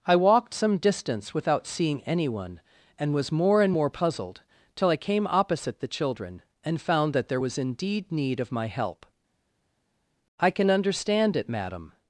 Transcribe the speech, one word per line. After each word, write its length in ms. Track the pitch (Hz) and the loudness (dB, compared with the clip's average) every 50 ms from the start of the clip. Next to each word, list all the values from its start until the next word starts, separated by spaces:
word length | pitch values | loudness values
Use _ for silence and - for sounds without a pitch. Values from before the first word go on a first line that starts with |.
| _ | _
I 100 | - 180 | 4 4
walked 380 | 175 180 196 214 240 233 - - | 6 6 6 6 6 2 0 -4
some 240 | - 214 214 208 | 0 2 2 2
distance 560 | 170 - 202 190 - - - 120 104 101 - - | 4 2 2 0 0 -4 -4 -4 -4 -6 -4 -6
without 340 | 160 - 165 151 131 - | -2 0 0 0 0 -2
seeing 340 | - - - 175 156 147 131 - | -8 -4 -2 0 0 0 -2 -4
anyone, 580 | - 160 175 160 135 113 104 92 90 90 85 _ _ _ _ _ _ _ | -2 -2 0 0 -2 -2 -4 -6 -8 -12 -16 _ _ _ _ _ _ _
and 160 | - 147 147 147 | -4 -2 0 0
was 180 | 143 135 - | 0 0 0
more 300 | 156 156 175 196 208 214 | 0 0 2 4 4 4
and 100 | 208 190 | 4 4
more 200 | 180 160 147 | 2 2 0
puzzled, 540 | 139 - - 175 170 - - 98 90 95 - _ _ _ _ _ _ _ | 0 0 0 -2 -2 0 -4 -10 -10 -12 -18 _ _ _ _ _ _ _
till 140 | - 190 180 | 0 2 2
I 60 | 160 | 2
came 300 | - - - 202 208 208 | 0 0 -2 0 0 0
opposite 540 | - 160 185 196 - 175 156 - 127 113 _ | 2 2 0 2 0 -2 -4 -2 -8 -6 _
the 80 | - | -10
children, 540 | 120 - - 151 135 123 - 101 87 92 87 _ _ _ _ _ | -10 -4 -4 -2 -2 -2 -6 -8 -12 -12 -16 _ _ _ _ _
and 160 | 151 165 151 | -6 -4 -4
found 340 | - - 170 156 151 156 143 | 0 0 2 2 2 2 0
that 140 | 135 117 | -2 -2
there 120 | - 135 | 0 -2
was 200 | 131 131 127 - | -2 -2 -2 -2
indeed 540 | 143 131 131 123 - 185 196 208 214 190 _ | -4 -4 -4 -4 -4 -4 -4 -4 -4 -4 _
need 280 | 165 156 143 131 127 123 | -4 -4 -2 -2 -2 -4
of 120 | 123 - | -4 -4
my 160 | 127 117 113 | -4 -4 -4
help. 380 | 110 - 131 113 92 82 _ - _ _ _ _ _ _ _ _ _ _ _ _ _ _ _ _ _ _ _ _ _ _ _ _ _ _ - | -4 -4 -4 -4 -4 -6 _ -20 _ _ _ _ _ _ _ _ _ _ _ _ _ _ _ _ _ _ _ _ _ _ _ _ _ _ 2
I 120 | 175 185 | 2 2
can 180 | - - 196 190 | 2 4 2 4
understand 680 | 190 196 190 196 185 - - - 208 214 220 214 170 | 4 4 2 0 -2 -2 -2 0 2 2 2 2 0
it, 120 | 147 - - | -2 -4 -4
madam." 440 | 117 107 95 92 92 87 82 76 _ _ _ | -6 -6 -6 -6 -8 -12 -14 -16 _ _ _